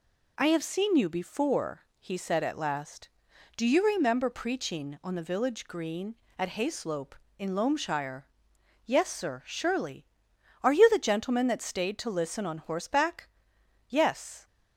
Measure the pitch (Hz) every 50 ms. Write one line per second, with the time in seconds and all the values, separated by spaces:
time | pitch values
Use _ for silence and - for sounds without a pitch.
0 | _ _ _ _ _ _ _ - 262 311 320 311 - - - 381 392 415 381 294
1 | 202 165 160 175 175 - - - 285 294 240 156 104 69 - - _ _ _ _
2 | _ - 185 175 - - 175 160 151 123 73 - 156 147 143 143 147 - - -
3 | - _ _ _ _ _ _ - - - _ - 226 233 262 349 403 427 415 392
4 | 294 226 233 254 262 247 247 - - 226 247 254 - - 180 156 139 143 147 -
5 | - 185 185 175 160 165 180 196 240 262 226 - - - - 175 165 160 160 170
6 | 190 214 226 _ _ _ _ - 185 185 - 208 226 320 330 - - 165 151 143
7 | 135 _ - - - _ _ - 196 196 185 196 220 277 302 294 - - 160 147
8 | 139 135 131 135 - _ _ _ _ _ _ _ _ _ _ _ _ - 247 302
9 | 370 - - - - 156 127 127 - - - - - 330 381 339 196 143 135 139
10 | _ _ _ _ _ _ _ _ _ _ _ _ - 254 285 330 440 453 440 -
11 | - 226 202 214 - - 247 247 254 254 220 175 - - - 202 180 185 208 -
12 | - 240 196 175 165 165 - 226 208 170 156 160 - - 160 170 - - - 285
13 | 302 339 339 - - _ _ _ _ _ _ _ _ _ _ _ _ _ 240 294
14 | 320 208 131 - - - - - - _ _ _ _ _ _